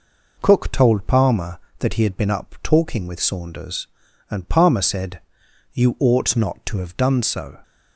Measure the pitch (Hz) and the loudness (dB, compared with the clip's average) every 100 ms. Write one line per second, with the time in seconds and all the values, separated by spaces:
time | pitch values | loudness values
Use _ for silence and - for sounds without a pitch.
0 | _ _ _ _ - 202 - - 123 107 | _ _ _ _ 2 2 2 2 4 4
1 | - 127 135 110 87 87 _ - 117 110 | 2 2 2 0 -4 -12 _ -4 -2 0
2 | 107 - 101 101 - - - 156 160 113 | -2 0 -2 -2 -6 -10 2 2 2 -4
3 | 90 87 - 92 87 82 80 - - _ | -6 -6 -6 -6 -8 -12 -10 -12 -12 _
4 | _ _ _ 101 87 160 170 113 - 95 | _ _ _ -8 2 4 4 4 0 -4
5 | 92 87 _ _ _ _ _ - 123 - | -6 -10 _ _ _ _ _ 0 0 2
6 | 131 123 120 117 98 - - 101 87 - | 2 2 0 -2 -2 -4 -8 -6 -6 -4
7 | 127 131 113 95 71 - _ _ _ | 0 0 -2 -8 -12 -16 _ _ _